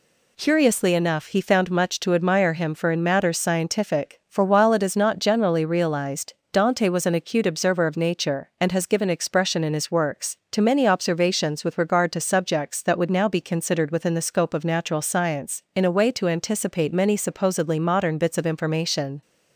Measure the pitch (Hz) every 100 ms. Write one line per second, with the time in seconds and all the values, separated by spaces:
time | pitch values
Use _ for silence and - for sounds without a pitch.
0 | _ _ _ - - 311 262 - 190 175
1 | 175 156 - 196 - 190 185 180 180 -
2 | 190 175 180 196 180 160 160 156 170 165
3 | 170 190 185 165 - 165 165 - 202 202
4 | - - _ - 190 202 220 220 196 202
5 | 214 202 202 226 196 165 156 175 170 147
6 | 139 135 - _ _ 196 220 254 202 180
7 | 185 170 - 233 196 160 185 180 160 156
8 | 165 175 156 139 - _ 180 185 180 202
9 | 196 165 - 185 185 175 156 151 - 170
10 | 147 - - - _ - 214 277 233 185
11 | - 170 175 - 156 151 170 - 170 175
12 | 175 170 - 190 180 156 143 - - 175
13 | 175 185 208 180 - 165 - 170 151 165
14 | 175 165 160 - 165 160 165 165 - 156
15 | - 180 175 147 - - _ - 185 180
16 | 226 262 180 165 - 214 185 - 151 180
17 | 202 208 - - 190 185 156 156 170 185
18 | 180 156 165 - 160 160 156 160 170 -
19 | 139 143 _ _ _